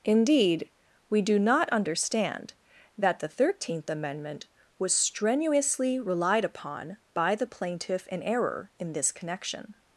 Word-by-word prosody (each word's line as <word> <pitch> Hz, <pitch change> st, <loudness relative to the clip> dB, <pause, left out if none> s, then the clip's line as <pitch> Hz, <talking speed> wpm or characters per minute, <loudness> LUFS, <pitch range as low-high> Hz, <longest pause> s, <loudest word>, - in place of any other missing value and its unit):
Indeed, 220 Hz, -, +4 dB, 0.4 s
we 215 Hz, 0 st, +3 dB
do 210 Hz, +1 st, +3 dB
not 245 Hz, +11 st, +4 dB
understand 210 Hz, 0 st, -1 dB, 0.4 s
that 190 Hz, -4 st, +2 dB
the 155 Hz, -, -5 dB
Thirteenth 165 Hz, -, -1 dB
Amendment 150 Hz, -1 st, -7 dB, 0.3 s
was 185 Hz, -1 st, +3 dB
strenuously 275 Hz, +2 st, +2 dB
relied 185 Hz, 0 st, +1 dB
upon 170 Hz, +3 st, -8 dB, 0.2 s
by 170 Hz, +4 st, +2 dB
the 255 Hz, -, -2 dB
plaintiff 185 Hz, -3 st, -6 dB
in 185 Hz, -2 st, -6 dB
error 235 Hz, 0 st, -2 dB
in 175 Hz, -3 st, -7 dB
this 155 Hz, -4 st, +2 dB
connection. 190 Hz, +6 st, -8 dB
200 Hz, 125 wpm, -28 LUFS, 170-240 Hz, 0.4 s, Indeed